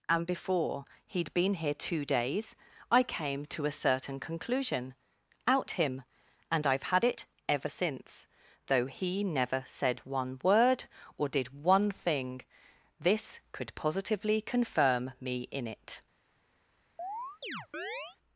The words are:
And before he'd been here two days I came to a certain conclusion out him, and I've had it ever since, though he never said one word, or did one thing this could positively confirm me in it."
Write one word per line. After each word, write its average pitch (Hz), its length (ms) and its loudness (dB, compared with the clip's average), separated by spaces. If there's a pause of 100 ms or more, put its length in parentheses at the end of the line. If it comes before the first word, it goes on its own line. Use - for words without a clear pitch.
And 165 180 2
before 156 580 -2 (220)
he'd 175 260 -2
been 185 220 2
here 156 180 -2
two 147 320 -2
days 139 500 0 (360)
I 247 120 6
came 147 440 -4
to - 180 -2
a 147 60 2
certain 135 480 0
conclusion 160 760 -4 (520)
out 262 240 2
him, 135 320 0 (480)
and 156 160 2
I've 135 160 2
had 185 220 2
it - 220 0 (220)
ever 147 220 0
since, - 580 -4 (380)
though 127 200 4
he 185 380 -2
never 131 440 0
said 127 360 0
one 131 400 -4
word, 233 420 4 (320)
or 147 120 0
did 131 340 -2
one 196 280 6
thing 131 500 -2 (580)
this 185 420 0 (100)
could - 240 -8
positively 208 680 0
confirm 131 800 2
me 127 320 -4
in 127 160 -4
it." - 340 -10 (2250)